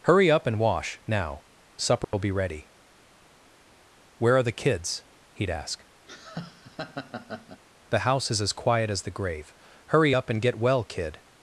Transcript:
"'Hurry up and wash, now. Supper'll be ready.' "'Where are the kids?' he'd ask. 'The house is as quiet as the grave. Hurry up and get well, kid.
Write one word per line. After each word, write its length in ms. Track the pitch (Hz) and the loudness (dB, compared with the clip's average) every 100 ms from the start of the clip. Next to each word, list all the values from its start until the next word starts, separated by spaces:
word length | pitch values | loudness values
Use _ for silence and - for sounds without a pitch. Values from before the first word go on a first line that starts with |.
"'Hurry 260 | - 185 185 | 6 6 6
up 160 | 156 127 | 4 2
and 120 | 107 | 0
wash, 400 | 113 85 - - | 0 0 -4 -10
now. 380 | - 107 82 71 _ _ _ - | -4 -2 -2 -8 _ _ _ -8
Supper'll 440 | - 123 - 104 | 0 0 0 -4
be 100 | 101 | -2
ready.' 400 | 95 92 78 - _ _ _ _ _ _ _ _ _ _ _ _ _ _ _ | -2 -4 -6 -14 _ _ _ _ _ _ _ _ _ _ _ _ _ _ _
"'Where 200 | 117 131 | 4 4
are 60 | |
the 80 | 120 | 2
kids?' 520 | - 147 95 82 - - _ _ | 0 0 0 -4 -8 -12 _ _
he'd 180 | - 92 | -6 -4
ask. 360 | 80 71 - - _ - - 679 622 175 - - - 160 - - 113 - 107 - - _ _ _ | -4 -8 -12 -14 _ -20 -20 -14 -14 -14 -20 -20 -14 -12 -12 -12 -16 -14 -16 -16 -20 _ _ _
'The 100 | 110 | 0
house 300 | 107 135 - | 2 0 0
is 120 | 107 | -2
as 100 | 101 | -2
quiet 400 | - - 117 107 | -2 2 2 0
as 120 | 98 | -4
the 80 | - | -6
grave. 440 | 92 95 78 - - - - - | -6 -6 -6 -12 -20 -20 -20 0
Hurry 260 | 156 156 | 4 4
up 200 | 127 - | 2 0
and 100 | 110 | 0
get 160 | 123 110 | 0 2
well, 260 | 120 135 | 0 0
kid. 360 | 107 - 80 - _ _ | -2 -8 -8 -10 _ _